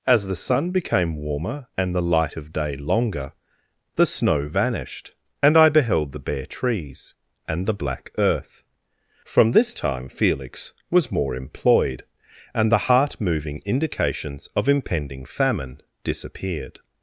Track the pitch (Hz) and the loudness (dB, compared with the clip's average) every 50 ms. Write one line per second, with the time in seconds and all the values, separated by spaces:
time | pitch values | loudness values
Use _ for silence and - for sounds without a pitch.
0 | _ - 127 110 101 95 95 - - - 131 135 165 180 180 185 - - 117 101 | _ 4 4 4 4 -2 -4 -4 0 0 0 0 0 0 -2 -2 -2 0 0 2
1 | 87 82 80 76 73 76 73 71 80 98 135 147 131 _ _ - 95 92 87 90 | 2 0 -2 -4 -4 -4 -2 -2 -2 -4 -6 -6 -10 _ _ -4 -2 0 0 0
2 | 87 85 85 82 80 76 - 80 73 78 - 78 76 76 71 69 71 76 92 113 | 0 2 2 2 2 0 -4 -10 -10 -6 -6 -4 -4 -4 -4 -6 -2 0 0 0
3 | 123 113 85 73 67 69 _ _ _ _ _ _ _ _ _ _ _ _ _ - | 0 -2 -4 -6 -8 -8 _ _ _ _ _ _ _ _ _ _ _ _ _ 0
4 | 170 - - - 117 104 80 73 71 73 78 95 110 127 117 82 - - - - | 2 2 2 0 2 2 2 2 0 0 0 0 0 0 -2 -4 -6 -8 -12 -14
5 | - - _ _ _ _ _ _ - 147 156 160 160 156 147 156 127 113 98 80 | -16 -18 _ _ _ _ _ _ 2 4 6 6 6 8 6 4 4 4 2 0
6 | 76 69 69 71 69 78 73 69 67 - - - - 123 117 95 78 69 65 - | 0 -2 -6 -8 -4 -4 -4 -4 -6 -8 -8 -4 -2 -2 -2 -2 -4 -8 -12 -16
7 | - - _ _ _ _ _ _ _ - 80 85 92 107 104 - - 67 64 - | -18 -20 _ _ _ _ _ _ _ -4 -4 -2 -2 -2 -2 -2 -2 -4 -4 -6
8 | _ - _ - 104 98 85 69 - _ - - _ _ _ _ _ _ _ _ | _ -8 _ 0 2 2 2 0 -4 _ -20 -20 _ _ _ _ _ _ _ _
9 | _ _ _ _ _ - - - 113 113 131 208 247 - - - - 73 67 64 | _ _ _ _ _ 0 2 4 4 6 4 4 2 2 -4 -4 -2 -2 -2 -4
10 | 64 65 - - 113 95 80 67 67 62 - - - - _ _ _ _ 170 180 | -8 -10 -4 0 0 0 0 0 -6 -10 -10 -10 -12 -12 _ _ _ _ 0 0
11 | - - 104 82 71 67 64 65 65 - - - - 123 120 104 80 69 64 - | 0 2 0 0 0 0 -2 -6 -8 -10 -12 0 4 4 4 6 4 0 -4 -8
12 | - _ _ _ _ _ - - - _ _ 117 110 110 110 101 - - 123 127 | -14 _ _ _ _ _ -20 -20 -20 _ _ 0 2 4 2 2 4 4 4 4
13 | 143 143 - _ 107 90 82 78 76 76 73 - _ 101 110 139 160 151 - - | 4 0 -2 _ 0 0 0 0 -2 -4 -6 -6 _ -2 -2 0 -2 -4 -2 -2
14 | 87 71 69 - - 76 69 69 - - _ 107 110 139 143 143 - - 92 78 | -2 0 0 -4 -6 -8 -8 -10 -12 -4 _ 0 2 2 2 2 0 -2 -2 -2
15 | 73 67 67 65 65 - - - 135 135 117 76 67 65 67 - _ _ _ _ | -2 -4 -8 -10 -12 -14 -2 0 0 0 0 -2 -4 -6 -10 -16 _ _ _ _
16 | _ 78 73 - - - _ - - 95 87 76 67 65 _ - _ _ _ _ | _ -4 -2 -2 -4 -8 _ -6 -6 -4 -4 -4 -6 -8 _ -20 _ _ _ _